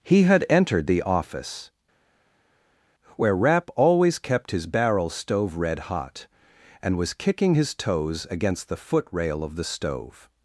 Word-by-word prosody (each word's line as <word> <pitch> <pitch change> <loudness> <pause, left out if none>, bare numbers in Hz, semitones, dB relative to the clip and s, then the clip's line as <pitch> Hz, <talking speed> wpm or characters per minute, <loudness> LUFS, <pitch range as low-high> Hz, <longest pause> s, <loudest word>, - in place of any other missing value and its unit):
He 185 +3 +6
had 190 0 +6
entered 155 - +4
the 90 -1 +2
office, 90 -4 -4 1.5
where 105 -3 +2
Rapp 160 - +3
always 175 0 +5
kept 125 -2 -3
his 90 -5 -4
barrel 105 -3 +1
stove 100 0 -3
red 80 -1 -4
hot, 80 -8 -7 0.6
and 95 -1 -1
was 85 -1 -2
kicking 195 -2 +1
his 150 -3 +2
toes 80 +1 -3
against 90 +1 -3
the - - -5
foot 160 -2 -2
rail 80 -3 -3
of 80 0 -10
the 85 - -5
stove. - - -7
95 Hz, 150 wpm, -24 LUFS, -, 1.5 s, He